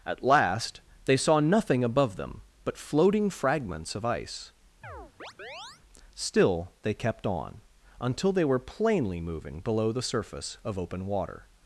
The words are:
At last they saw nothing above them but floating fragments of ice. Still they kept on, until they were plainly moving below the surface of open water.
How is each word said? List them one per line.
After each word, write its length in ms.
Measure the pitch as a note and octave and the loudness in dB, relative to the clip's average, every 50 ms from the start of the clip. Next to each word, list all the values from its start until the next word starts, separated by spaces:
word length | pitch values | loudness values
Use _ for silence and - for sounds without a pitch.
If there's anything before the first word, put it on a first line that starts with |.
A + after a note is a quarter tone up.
| _ | _
At 180 | F2+ F2 - - | -6 -6 -2 4
last 580 | B2 C#3 D3 A2+ F2 F#2 A2+ - - - - - - - - - | 4 6 6 6 4 2 -2 -4 -6 -10 -14 -20 -20 -20 -6 2
they 120 | - C3+ | 2 2
saw 220 | C3 - - D#3 D3+ | 4 6 4 4 6
nothing 440 | D3+ D#3 F3+ E3+ - - C#3+ B2 B2 | 6 6 4 4 4 2 2 2 2
above 320 | A#2 A2+ C#3 C#3 A#2 F#2+ | 2 4 2 2 2 -2
them 260 | - C#2 B1 - - - - _ _ - | -8 -8 -8 -10 -14 -18 -20 _ _ -8
but 140 | B2 - | -6 -6
floating 520 | - - - - D3 F3 G3+ G3+ G#3+ G#3 G3+ | -6 -10 0 4 6 6 6 6 4 0 0
fragments 680 | - - - C3 D3 D#3+ B2+ F#2 D#2+ D#2 D#2 - - | -2 0 0 0 0 0 -2 -6 -6 -8 -8 -8 -8
of 100 | G#2 G#2+ | -4 -2
ice. 460 | A#2+ A2 D2 A1+ - - - - - _ _ _ - _ _ - - - A4+ F4+ - _ _ - - - - G3+ B3 C#4+ F4 G#4 - - - - - - - - - - | -2 -2 -2 -4 -8 -12 -14 -16 -18 _ _ _ -20 _ _ -16 -16 -14 -14 -16 -18 _ _ -20 -18 -16 -16 -16 -14 -14 -14 -16 -16 -18 -20 -20 -20 -20 -20 -20 -20 -12
Still 580 | - - - - A3 F3+ A2 F2+ E2 F2 - _ _ | -8 -8 0 4 4 6 6 4 0 -4 -10 _ _
they 120 | - G#2+ G#2 | -4 -4 -4
kept 320 | - - A2+ - - - | 0 -2 -4 -4 -2 -4
on, 340 | A#2 F#2 D#2+ A1+ G1+ - - - _ _ _ _ - - - | -2 -2 -2 -4 -8 -12 -16 -20 _ _ _ _ -20 -14 -6
until 320 | A#2+ B2 B2 - - G3 | -6 -4 -4 0 0 0
they 120 | F#3+ F#3+ E3 | 2 2 2
were 140 | C#3 C3 B2 | 2 2 0
plainly 600 | - - - - G#3 A3+ A3 F#3 B2 F#2+ F2+ E2+ | 0 -6 -6 -2 0 2 2 2 0 0 -2 -4
moving 400 | E2 E2+ E2 D#2 - C#2+ C2+ E2 | -4 -6 -6 -8 -8 -10 -12 -6
below 320 | - A#2+ G#2+ A2 A2 A2 | -4 -2 0 2 0 0
the 100 | A2 B2 | 0 -2
surface 560 | A#2+ - - A2+ G2+ - - C#2+ - - - - - | -4 -2 -4 -4 -4 -4 -10 -10 -10 -12 -14 -8 -8
of 140 | A#2+ G2+ F#2 | -6 -6 -6
open 280 | F2 E2+ - F2+ F#2+ | -6 -6 -6 -8 -6
water. 420 | G2 G2+ G2 F2 C#2 G1+ - - _ _ _ _ | -4 -2 -2 -4 -4 -8 -16 -18 _ _ _ _